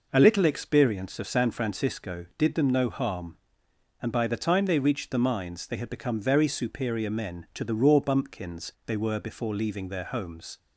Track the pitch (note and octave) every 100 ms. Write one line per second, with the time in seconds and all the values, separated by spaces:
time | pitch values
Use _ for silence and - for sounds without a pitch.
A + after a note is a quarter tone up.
0 | _ - E3+ G3+ E3+ D3 - D3 C3 G2
1 | F#2 - G2 C3 B2 - A2 - C3 -
2 | - F2 E2+ - D#3+ C#3+ C#3 B2+ B2 -
3 | A#2+ F2+ F2 - _ _ _ _ _ _
4 | B2 A#2+ A#2 A2+ - F#3 G3 D#3 C#3 C#3+
5 | - B2+ B2+ A2 F2+ F2 - A2 A#2 A#2
6 | B2+ A2 G#2+ C#3+ D3+ - A#2 - B2+ A2+
7 | G#2+ A2 G#2 F2 - - A2+ A2 C3+ D3
8 | C#3 C3+ C3+ - F2 E2+ - _ - A2
9 | A2 G#2+ A2 - A2+ G#2 A2 G2 F#2 F#2+
10 | F2+ B2 F2+ E2 - - _